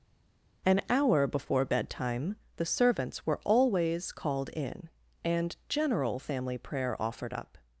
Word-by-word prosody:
An 190 +1 +5
hour 250 - +5
before 135 -1 0
bedtime 125 - -2 0.2
the 170 - -1
servants 225 - +2
were 155 - +1
always 185 -8 +3
called 135 -2 -3
in, 160 +4 -6 0.3
and 170 0 0
general 235 - +1
family 130 -3 -4
prayer 130 -4 -3
offered 115 +1 -4
up. - - -8
160 Hz, 125 wpm, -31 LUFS, 130-190 Hz, 0.3 s, An